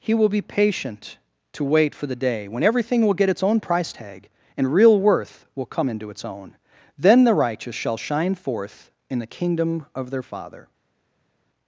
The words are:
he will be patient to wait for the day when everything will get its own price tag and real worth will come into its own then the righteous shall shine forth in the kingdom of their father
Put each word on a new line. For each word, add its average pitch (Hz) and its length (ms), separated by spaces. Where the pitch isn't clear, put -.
he 220 120
will 220 140
be 202 120
patient - 760
to - 100
wait 151 300
for - 140
the 131 80
day 120 320
when 113 160
everything 233 420
will 202 80
get 190 160
its 185 140
own 214 160
price 175 340
tag 101 380
and 131 160
real 214 240
worth 190 480
will 131 80
come 139 240
into 107 200
its 104 140
own 98 320
then 226 280
the 226 100
righteous 120 400
shall 113 220
shine 170 380
forth 110 560
in 127 100
the 113 80
kingdom 165 720
of 127 160
their 131 100
father 90 460